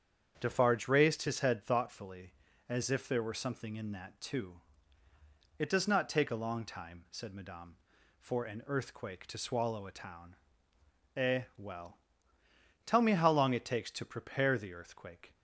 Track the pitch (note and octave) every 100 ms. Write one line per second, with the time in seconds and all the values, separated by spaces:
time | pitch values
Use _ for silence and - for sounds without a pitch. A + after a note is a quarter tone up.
0 | _ _ _ - A#2+ - A#2+ A#2 - C#3
1 | D#3 D3+ D3+ - C3+ A2 - A#2+ A#2+ -
2 | G2 F#2 F#2+ _ _ _ - B2 A#2 C3
3 | - B2 A2+ G#2+ B2+ A#2 A2+ A2 A2 G2
4 | F#2 _ - C#3 F#2 F2 _ _ _ _
5 | _ - - _ _ _ D3+ F#3+ F#3+ G3
6 | D3 D#3 D3 A2+ A2+ A#2 G#2+ - E2+ E2+
7 | E2 - A2 G2 F#2+ F2 E2+ E2+ _ _
8 | _ _ - B2 A2 G#2+ - C#3 - -
9 | G#2+ F#2 - - - B2 A#2 A2 G2 -
10 | G2 E2+ F2 F2+ _ _ _ _ _ _
11 | _ - B2+ B2+ A#2+ - G2+ F2 F2 -
12 | _ _ _ _ _ _ _ _ - A#3
13 | A3+ F#3 E3 D3+ C3 A#2+ - A#2+ - -
14 | - - - - C3+ B2 G2 F2 E2+ -
15 | F2+ E2+ - _